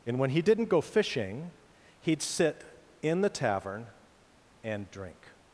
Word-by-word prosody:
And 120 Hz, +2 st, -2 dB
when 135 Hz, 0 st, +2 dB
he 165 Hz, +5 st, +3 dB
didn't 225 Hz, +4 st, +4 dB
go 220 Hz, -, +4 dB
fishing 175 Hz, -, -1 dB, 0.5 s
he'd 160 Hz, -3 st, 0 dB
sit 160 Hz, 0 st, +1 dB, 0.4 s
in 165 Hz, +5 st, +1 dB
the 205 Hz, -, +4 dB
tavern 100 Hz, -, -3 dB, 0.8 s
and 105 Hz, -4 st, -6 dB
drink. 95 Hz, -4 st, -15 dB
145 Hz, 140 wpm, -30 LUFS, -, 0.8 s, didn't